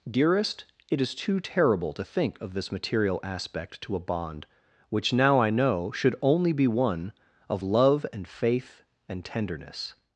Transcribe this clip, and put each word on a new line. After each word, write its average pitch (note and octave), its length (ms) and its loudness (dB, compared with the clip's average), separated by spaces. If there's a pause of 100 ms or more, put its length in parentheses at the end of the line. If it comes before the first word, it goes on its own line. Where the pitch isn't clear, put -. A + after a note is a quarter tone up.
Dearest, E3 560 0 (240)
it D3 100 0
is C3 140 0
too G3 260 -2
terrible G2+ 540 2
to - 100 -8
think - 380 -4
of F#2 140 -10
this F#2+ 180 -4
material G2 500 0
aspect F2+ 600 -8
to - 140 -6
a F2 40 -2
bond E2+ 460 -6 (440)
which G#2+ 240 -2
now C3+ 260 6
I A2 100 4
know A2 420 0
should - 300 2
only E3+ 300 2
be C#3 160 2
one G#2+ 440 0 (360)
of F#2+ 160 -2
love C3 500 4
and G2 140 -8
faith - 560 -2 (260)
and F2+ 160 -8
tenderness. - 720 -6 (200)